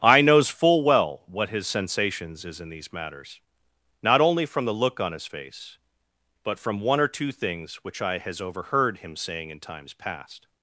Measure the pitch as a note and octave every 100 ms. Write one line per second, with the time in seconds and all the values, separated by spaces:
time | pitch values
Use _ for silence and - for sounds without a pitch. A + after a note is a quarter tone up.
0 | A2 C3+ C#3+ D3+ C3+ - E3 E3 C#3+ C3
1 | D#2+ C#2 - F#2 G2 G#2+ F2+ G#2+ F#2 -
2 | G#2 - E2 D#2+ F2+ D#2 E2 D#2+ D2+ F2
3 | D#2 C#2+ - - _ _ _ _ _ _
4 | A2 C3 D#3+ E3+ D3+ C#3+ A#2+ G#2+ B2+ -
5 | F#2 D#2+ - D2+ C#2 - - - _ _
6 | _ _ _ _ - G2+ A#2 G#2 A2 C#3+
7 | D3 - C#3+ - G2+ E2+ D#2+ - A#2 -
8 | F#2+ F2+ G2+ F2 F#2+ F2+ - C#3 B2+ F#2+
9 | E2+ D#2 - E2 D#2+ D2+ - D#2+ - -
10 | G2+ D#2+ B1+ - _ _